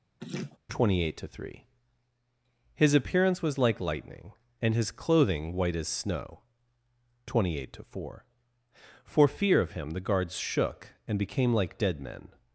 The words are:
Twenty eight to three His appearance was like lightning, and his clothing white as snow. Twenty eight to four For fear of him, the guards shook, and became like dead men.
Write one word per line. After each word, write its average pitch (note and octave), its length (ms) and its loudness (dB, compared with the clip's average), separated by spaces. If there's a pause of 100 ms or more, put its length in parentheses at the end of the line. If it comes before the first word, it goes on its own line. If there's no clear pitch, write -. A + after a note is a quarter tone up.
(720)
Twenty G#2 260 2
eight E2 200 -2
to - 100 -10
three - 400 -14 (1080)
His D3 200 4
appearance F#3 480 2
was C#3+ 160 -2
like A#2+ 220 2
lightning, D#2+ 520 -6 (280)
and A2+ 120 2
his A2+ 200 0
clothing F#2 600 2
white F2+ 220 0
as D#2+ 140 -4
snow. - 540 -6 (840)
Twenty G2 260 0
eight C#2 220 -6
to - 80 -18
four D2 420 -12 (760)
For D3 240 6
fear F3+ 340 2
of E2 120 -2
him, D2+ 180 -6
the F2+ 100 -4
guards F#2 360 0
shook, - 580 -2 (140)
and G#2+ 100 -2
became A#2+ 340 0
like G2 240 0
dead F2+ 240 -2
men. A1+ 280 -12 (260)